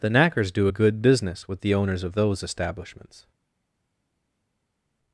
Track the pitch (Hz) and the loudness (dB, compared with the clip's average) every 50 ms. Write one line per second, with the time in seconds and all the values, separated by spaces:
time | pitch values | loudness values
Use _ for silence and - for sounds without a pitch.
0 | - 107 113 131 160 170 - 123 104 92 - 104 101 98 95 98 110 107 107 110 | -2 2 4 4 4 4 2 -2 -2 0 0 0 0 0 2 4 2 2 2 4
1 | 110 131 135 117 104 90 87 - - - 98 - - 101 101 98 101 98 92 87 | 4 4 4 4 0 -6 -8 -10 -12 -12 -12 -6 -2 0 0 2 2 0 -2 -4
2 | 90 87 95 104 107 104 98 - - 90 - - 90 87 - - 87 - - - | -6 -4 -2 0 0 0 0 -4 -6 -10 -6 -6 -6 -6 -6 -10 -14 -16 -18 -20
3 | - _ - - _ _ _ _ _ _ _ _ _ _ _ _ _ _ _ _ | -20 _ -20 -20 _ _ _ _ _ _ _ _ _ _ _ _ _ _ _ _
4 | _ _ _ _ _ _ _ _ _ _ _ _ _ _ _ _ _ _ _ _ | _ _ _ _ _ _ _ _ _ _ _ _ _ _ _ _ _ _ _ _
5 | _ _ | _ _